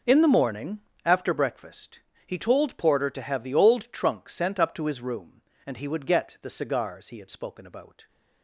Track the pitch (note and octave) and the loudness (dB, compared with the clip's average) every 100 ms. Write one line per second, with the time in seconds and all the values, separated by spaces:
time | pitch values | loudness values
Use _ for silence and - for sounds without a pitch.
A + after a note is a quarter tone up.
0 | - C#4+ D#4+ G3+ B2 G#2 C#3 G#3 _ _ | 4 6 6 6 4 -2 -8 -10 _ _
1 | E3 F3+ F#3 D3 C3+ - D#3+ - - - | 0 0 0 0 -2 -2 -16 -14 -14 -18
2 | _ _ _ F3+ A3 C4+ D4 - E3 C#3 | _ _ _ -6 2 2 2 0 2 2
3 | C#3 C3 B2 C3+ B2 C#3+ G#3 A#3+ - - | -2 -6 -6 -6 -2 4 6 4 -4 -2
4 | E3 G#2+ - - F3 G3 E3 - D3+ B2+ | -2 -2 -8 -4 -4 0 -2 -2 -4 -4
5 | B2 A2+ E2 _ _ _ - A2+ C#3+ D3+ | -6 -6 -10 _ _ _ -14 -10 -6 -6
6 | C#3 E3+ - - B2+ - B2+ C3 G#2+ F2+ | 0 0 0 -14 -8 -6 -4 -4 -4 -8
7 | - A2+ G2 - A2 - F#2+ G2+ F2+ _ | -12 -12 -10 -8 -8 -12 -18 -18 -18 _
8 | - _ _ _ | -20 _ _ _